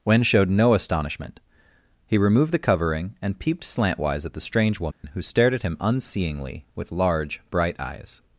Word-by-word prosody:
Wen 110 Hz, +2 st, +4 dB
showed 100 Hz, -5 st, +4 dB
no 110 Hz, +5 st, +5 dB
astonishment. 80 Hz, -7 st, -2 dB, 0.7 s
He 110 Hz, -, +2 dB
removed 110 Hz, +10 st, +3 dB
the 170 Hz, -, +1 dB
covering 85 Hz, -, -1 dB
and 100 Hz, 0 st, -5 dB
peeped 160 Hz, +1 st, -3 dB
slantwise 75 Hz, -, 0 dB
at -, -, -9 dB
the -, -, -8 dB
strange 110 Hz, -2 st, +1 dB
woman 80 Hz, -3 st, -9 dB
who -, -, -6 dB
stared 120 Hz, +2 st, +4 dB
at 130 Hz, -, -3 dB
him 80 Hz, -4 st, -4 dB
unseeingly 90 Hz, -, -2 dB
with -, -, -9 dB
large, 85 Hz, -4 st, -1 dB
bright 85 Hz, -2 st, -1 dB
eyes. -, -, -11 dB
95 Hz, 170 wpm, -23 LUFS, 80-115 Hz, 0.7 s, no